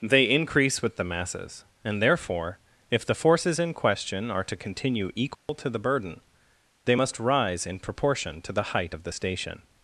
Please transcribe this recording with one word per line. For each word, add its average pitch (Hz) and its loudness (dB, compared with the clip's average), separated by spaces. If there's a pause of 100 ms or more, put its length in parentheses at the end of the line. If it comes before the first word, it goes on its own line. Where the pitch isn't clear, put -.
They 131 6
increase 139 2
with 117 -2
the 98 -4
masses, 90 -6 (200)
and 104 -2
therefore, 95 0 (320)
if 120 0
the - 0
forces 160 2
in 170 -2
question 104 0
are 95 -2
to - -6
continue 101 -4
equal - -4
to - -6
the 117 -4
burden, 107 -2 (640)
they 123 6
must 127 2
rise 113 2
in 92 -6
proportion 98 -2
to 98 -8
the 101 0
height 90 0
of 82 -12
the 85 -6
station. 90 -6 (200)